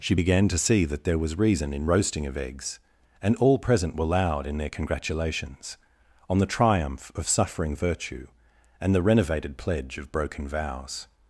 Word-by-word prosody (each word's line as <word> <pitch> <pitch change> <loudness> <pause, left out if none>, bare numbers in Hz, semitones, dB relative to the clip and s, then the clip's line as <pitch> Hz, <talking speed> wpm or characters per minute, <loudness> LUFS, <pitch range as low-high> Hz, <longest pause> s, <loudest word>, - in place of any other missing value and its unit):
She 100 - +1
began 95 +2 +4
to 90 -3 0
see 105 -1 +5
that 75 -1 -6
there 85 -3 +1
was 80 0 -3
reason 95 -10 +2
in 75 +3 -4
roasting 85 -4 +2
of 65 0 -8
eggs, 70 -1 -7 0.4
and 105 +4 +3
all 135 +2 +6
present 105 -12 +1
were 80 - -1
loud 80 -4 0
in 75 +1 -5
their 75 -1 -4
congratulations, 80 -4 -5 0.5
on 95 - +2
the 95 - +2
triumph 85 - +2
of - - -6
suffering 75 -2 +1
virtue, 70 -6 -4 0.5
and 95 +2 +1
the 90 - +3
renovated 85 - +2
pledge 65 0 -5
of - - -12
broken - - -4
vows. 70 -2 -6
80 Hz, 175 wpm, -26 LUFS, 70-95 Hz, 0.5 s, all